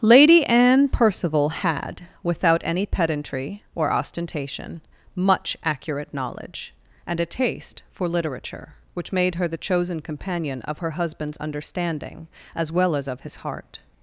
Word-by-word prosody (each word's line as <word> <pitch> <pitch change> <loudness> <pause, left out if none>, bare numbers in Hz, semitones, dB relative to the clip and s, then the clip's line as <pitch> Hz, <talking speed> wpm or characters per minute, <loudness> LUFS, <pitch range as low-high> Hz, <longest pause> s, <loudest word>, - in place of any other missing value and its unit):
Lady 295 +9 +10
Anne 250 +4 +6
Percival 175 - +2
had, 165 +1 -3 0.2
without 170 -1 +3
any 185 +5 -1
pedantry 150 +1 -3
or 155 -3 +1
ostentation, 165 -1 -4 0.3
much 190 0 +2
accurate 150 -1 -3
knowledge, 130 -4 -7 0.3
and 170 -1 -3
a 170 - +2
taste 250 +8 -3
for 180 - -2
literature, 165 -6 -5 0.2
which 175 - -6
made 180 -1 +2
her 175 0 0
the 165 0 -6
chosen 175 -2 -1
companion 150 - -5
of 150 0 -6
her 165 -2 -3
husband's 155 -2 -4
understanding, 160 +2 -5 0.3
as 165 -1 -2
well 180 -1 +2
as 140 -1 -3
of 125 - -6
his - - -10
heart. - - -9
170 Hz, 140 wpm, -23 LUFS, 150-180 Hz, 0.3 s, Lady